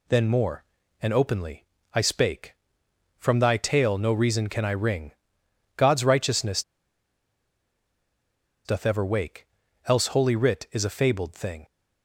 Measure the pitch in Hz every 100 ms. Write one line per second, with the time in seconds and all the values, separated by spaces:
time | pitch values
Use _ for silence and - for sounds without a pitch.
0 | _ 123 113 123 101 71 _ _ _ _
1 | 110 113 139 104 80 73 _ _ _ 117
2 | - - 113 76 - _ _ _ _ _
3 | _ _ - 120 120 117 - 147 120 98
4 | 110 110 120 110 107 - 104 101 113 92
5 | 76 _ _ _ _ _ _ - 135 147
6 | 127 135 - 113 107 95 - _ _ _
7 | _ _ _ _ _ _ _ _ _ _
8 | _ _ _ _ _ _ - 107 113 104
9 | 95 107 82 - _ _ _ _ - 127
10 | - 139 127 113 127 101 - 117 101 -
11 | 135 101 85 - 98 80 78 _ _ _